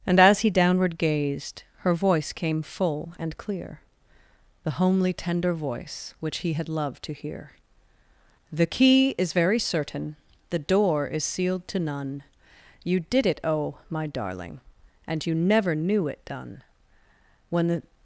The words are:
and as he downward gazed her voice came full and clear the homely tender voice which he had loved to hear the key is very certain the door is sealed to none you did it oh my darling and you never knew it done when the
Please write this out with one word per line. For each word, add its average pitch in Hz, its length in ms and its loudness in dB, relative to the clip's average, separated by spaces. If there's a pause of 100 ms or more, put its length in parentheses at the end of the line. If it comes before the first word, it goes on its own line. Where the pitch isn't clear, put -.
and 185 140 4
as 196 200 8
he 220 100 2
downward 180 480 2
gazed 147 640 -2 (140)
her 175 180 2
voice 170 360 0
came 160 300 -2
full 160 580 -4
and 165 180 -6
clear - 440 -8 (800)
the - 80 -2
homely 185 420 2
tender 175 400 -2
voice 147 680 -8
which 156 200 -6
he 165 140 -2
had 156 160 -4
loved 151 340 -4
to 151 100 -10
hear 147 400 -10 (1000)
the 160 120 2
key 262 520 4
is - 160 -2
very 185 260 2
certain 151 560 -4 (340)
the 170 100 -2
door 160 480 2
is 156 160 -4
sealed 185 460 -2
to 196 100 -4
none 143 440 -4 (600)
you 180 180 0
did 247 260 2
it 175 160 0
oh 151 340 -2 (140)
my 156 160 -4
darling 92 520 -6 (460)
and 160 180 -4
you 165 120 0
never 185 400 2
knew 175 320 0
it - 180 -10
done 127 380 -12 (840)
when 170 180 2
the 170 160 -2 (220)